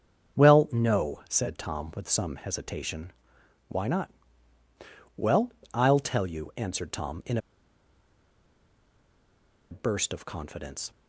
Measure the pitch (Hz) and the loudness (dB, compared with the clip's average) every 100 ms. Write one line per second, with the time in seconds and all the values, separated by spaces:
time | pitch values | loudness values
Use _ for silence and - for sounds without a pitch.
0 | _ _ _ - 147 147 147 117 117 104 | _ _ _ 6 10 10 6 0 2 2
1 | 76 - - - 110 80 - 76 80 80 | 0 -6 -4 -2 -2 -6 -6 -6 -6 -10
2 | 90 - 87 69 - - - 82 - 80 | -2 -2 -2 -6 -6 -8 -6 -8 -6 -8
3 | 85 _ _ _ _ _ _ 92 104 180 | -12 _ _ _ _ _ _ -4 -2 -2
4 | - _ _ _ _ _ _ _ - - | -4 _ _ _ _ _ _ _ -20 -20
5 | - - 107 127 - _ - 117 131 143 | -20 -2 2 2 0 _ -8 2 4 4
6 | - 120 92 80 78 - 101 - 80 - | 2 -2 -2 -6 -8 -6 -4 -4 -6 -6
7 | 73 80 - 117 - _ _ _ _ _ | -6 -8 -4 -6 -6 _ _ _ _ _
8 | _ _ _ _ _ _ _ _ _ _ | _ _ _ _ _ _ _ _ _ _
9 | _ _ _ _ _ _ _ 87 120 101 | _ _ _ _ _ _ _ -4 -2 -2
10 | - 90 - 85 76 - 76 69 - _ | -4 -6 -8 -10 -10 -10 -10 -10 -12 _